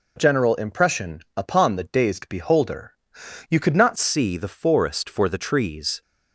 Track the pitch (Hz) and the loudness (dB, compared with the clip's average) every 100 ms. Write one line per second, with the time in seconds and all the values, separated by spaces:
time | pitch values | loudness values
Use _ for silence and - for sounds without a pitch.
0 | _ - 151 139 120 - 107 - 175 - | _ 2 2 4 2 0 -4 0 0 0
1 | 90 80 _ - - 180 160 92 87 131 | -8 -12 _ -8 0 2 2 0 -2 0
2 | 117 92 - 92 - 160 131 69 - _ | 0 -2 -8 -10 2 2 2 -6 -12 _
3 | _ - - - - 160 - 151 240 - | _ -20 -18 -18 -2 0 2 4 2 2
4 | - 156 107 87 95 - 165 151 78 - | -2 0 -2 -2 -6 -2 2 2 2 -4
5 | - - 98 87 - 143 98 76 76 - | -8 0 0 0 -2 0 0 -6 -8 -8
6 | _ _ _ | _ _ _